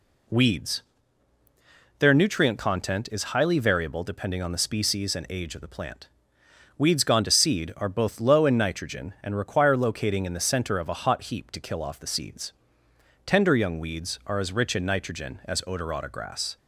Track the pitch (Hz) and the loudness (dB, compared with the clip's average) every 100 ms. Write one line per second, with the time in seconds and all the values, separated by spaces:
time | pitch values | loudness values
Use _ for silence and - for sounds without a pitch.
0 | _ _ _ 113 127 80 - - _ _ | _ _ _ 4 4 2 -4 -10 _ _
1 | _ _ _ _ _ _ _ _ _ _ | _ _ _ _ _ _ _ _ _ _
2 | 143 139 208 - 143 104 107 92 - 98 | 6 8 4 2 0 2 0 0 -2 -4
3 | 110 104 - 123 160 170 110 90 80 80 | -4 -8 -2 0 2 2 4 2 0 -6
4 | 87 - 101 92 87 87 - 107 104 101 | -6 -6 -4 -2 -2 -2 -2 -2 -2 -2
5 | 98 90 - 92 85 - - - 78 - | -4 -6 -6 -8 -6 -10 -12 -10 -10 -12
6 | - _ _ _ _ - - - 151 156 | -20 _ _ _ _ -20 -20 0 2 4
7 | - 113 95 - 160 92 80 - 101 95 | 4 4 4 2 4 0 -4 -6 -4 0
8 | 110 - 117 151 151 120 110 - 76 - | -2 0 4 6 6 4 2 -2 -8 -8
9 | 76 - 101 101 98 151 147 131 120 104 | -10 -10 -6 -6 -2 2 4 4 0 0
10 | 110 98 92 87 - 131 - 95 82 85 | -2 0 -2 -2 0 0 0 -4 -4 -2
11 | 131 120 - 101 - 87 - 85 71 71 | 0 -2 -4 -10 -8 -14 -8 -6 -6 -8
12 | - - 60 - - _ _ _ _ _ | -6 -6 -8 -12 -14 _ _ _ _ _
13 | _ _ - 196 190 131 98 80 80 80 | _ _ 2 4 4 4 2 -2 -6 -6
14 | 87 - - 101 92 98 120 - 92 98 | -8 -10 -4 -4 -2 -2 -2 -2 -2 -2
15 | - 85 67 - - 90 - 92 82 73 | -4 -10 -10 -12 -6 -6 -6 -8 -6 -6
16 | - 58 50 50 - - | -8 -10 -12 -8 -8 -8